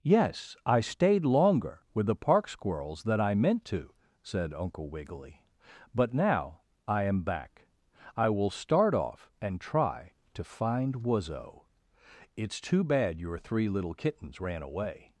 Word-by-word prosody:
"Yes, 210 +7 +3
I 120 - +6
stayed 180 - +3
longer 160 +10 +4
with 110 -3 0
the 110 - +3
park - - +4
squirrels 75 +3 -6
than 110 -1 +2
I 100 -1 +2
meant 205 - +3
to," 95 -9 -6 0.3
said 85 -3 -4
Uncle 80 -1 -7
Wiggily. 75 -1 -13 0.5
"But 125 -1 +2
now 130 - +1 0.3
I 105 -1 +1
am 100 -1 +1
back 85 - -6 0.5
I 115 -1 +4
will 100 -1 +1
start - - +3
off - - -3
and 95 -4 -5
try - - -1 0.2
to - - -8
find 125 +2 -2
Wuzzo. 105 -10 -3 0.7
It's 110 -2 -5
too 185 +2 +2
bad 135 - +1
your 85 0 -6
three 110 +4 -1
little 95 -4 -3
kittens 150 - -6
ran 90 -4 -5
away." 70 - -7
105 Hz, 150 wpm, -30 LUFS, 90-125 Hz, 0.7 s, I